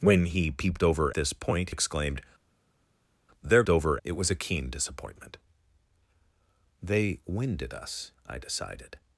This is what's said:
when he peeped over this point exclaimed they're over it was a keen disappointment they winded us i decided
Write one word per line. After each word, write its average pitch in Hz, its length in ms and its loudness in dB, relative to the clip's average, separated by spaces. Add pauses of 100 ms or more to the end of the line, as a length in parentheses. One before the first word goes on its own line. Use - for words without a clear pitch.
when 92 240 8
he 82 240 0
peeped 87 320 -2
over 80 340 4
this 73 180 -2
point 87 380 -2
exclaimed 71 540 -4 (1200)
they're 120 240 6
over 80 360 2
it 85 100 -6
was 85 180 -2
a 92 100 -4
keen 71 260 -4
disappointment - 680 -10 (1400)
they 104 460 0
winded 98 440 -4
us - 420 -12 (120)
i 62 140 -10
decided - 580 -10 (200)